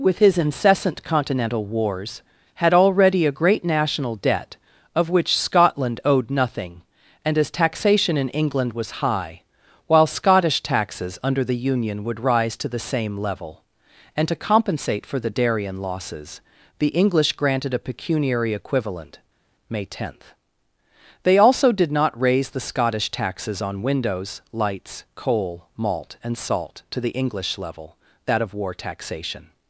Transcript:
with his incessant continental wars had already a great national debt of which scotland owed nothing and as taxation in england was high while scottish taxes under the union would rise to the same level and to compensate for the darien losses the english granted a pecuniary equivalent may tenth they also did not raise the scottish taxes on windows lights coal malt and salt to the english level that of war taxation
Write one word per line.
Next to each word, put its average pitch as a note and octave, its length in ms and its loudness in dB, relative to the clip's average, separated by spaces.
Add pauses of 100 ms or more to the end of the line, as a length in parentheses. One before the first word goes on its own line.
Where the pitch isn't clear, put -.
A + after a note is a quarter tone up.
with F3+ 160 2
his G3+ 200 6
incessant E3+ 640 2
continental B2 600 -2
wars G#2 600 -4 (320)
had E3+ 180 2
already F#3+ 520 6
a D3 60 2
great E3+ 320 2
national D3+ 520 -2
debt G#2 400 -2 (400)
of E3 160 0
which F3 260 2
scotland C#3 680 2
owed C3 260 2
nothing G#2+ 520 -4 (420)
and D3+ 140 0
as D3+ 140 0
taxation F3+ 680 2
in C3+ 120 0
england C#3 440 -2
was A2+ 260 -6
high F#2 420 -4 (440)
while D#3 220 6
scottish F#3 540 4
taxes G2+ 640 -4
under C3+ 200 0
the B2 120 0
union A#2+ 480 -2
would A#2 160 -4
rise A#2 380 0
to - 100 -6
the A#2+ 120 -4
same A2 380 -4
level F#2 440 -6 (560)
and D#3 100 0
to E3 80 -2
compensate E3 720 -2
for C#3 140 -4
the A2+ 100 -2
darien G#2 520 -2
losses F#2 600 -8 (380)
the D3+ 100 2
english E3+ 440 2
granted C3+ 400 -2
a B2 140 -4
pecuniary B2+ 680 -2
equivalent G2+ 640 -4 (500)
may G#2 160 -4
tenth - 460 -10 (880)
they F#3 160 6
also B3 320 6
did F3 220 2
not D3+ 280 0
raise C3 300 2
the C3+ 100 -6
scottish A#2 520 -2
taxes G2 500 -6
on G2 220 -4
windows A2+ 580 -4 (100)
lights G#2 520 -4 (100)
coal F#2+ 520 -2 (100)
malt F#2+ 480 -4
and A#2 120 -4
salt - 540 -4
to C3 100 -4
the A#2 100 -2
english A2 480 -4
level D#2+ 380 -12 (300)
that A2+ 160 0
of G2+ 120 -6
war G2 200 -6
taxation E2 760 -10 (200)